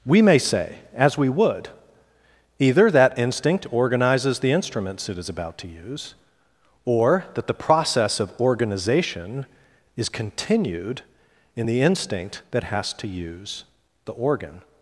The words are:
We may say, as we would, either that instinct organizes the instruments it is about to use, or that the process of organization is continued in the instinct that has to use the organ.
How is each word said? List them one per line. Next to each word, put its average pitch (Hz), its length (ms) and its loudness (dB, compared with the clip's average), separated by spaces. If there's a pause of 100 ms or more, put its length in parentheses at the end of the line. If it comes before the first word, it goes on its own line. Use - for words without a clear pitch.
We 175 160 6
may 190 180 8
say, - 380 -2 (180)
as 135 220 2
we 139 120 2
would, 147 400 0 (880)
either 139 320 6
that 131 260 6
instinct 131 540 0
organizes 123 680 2
the 131 120 0
instruments 107 580 -4
it 95 80 -6
is 87 120 -10
about 82 300 -10
to - 80 -16
use, 87 480 -14 (680)
or 123 400 2 (100)
that 117 120 -4
the 120 60 -2
process 151 640 0
of 98 200 -4
organization 117 1040 -2 (500)
is 113 140 -4
continued 113 920 -4 (540)
in 117 120 -2
the 117 160 0
instinct 104 600 -2 (100)
that 120 120 -2
has 101 300 -4
to - 140 -10
use 90 560 -10 (400)
the - 80 -10
organ. 113 500 -4 (200)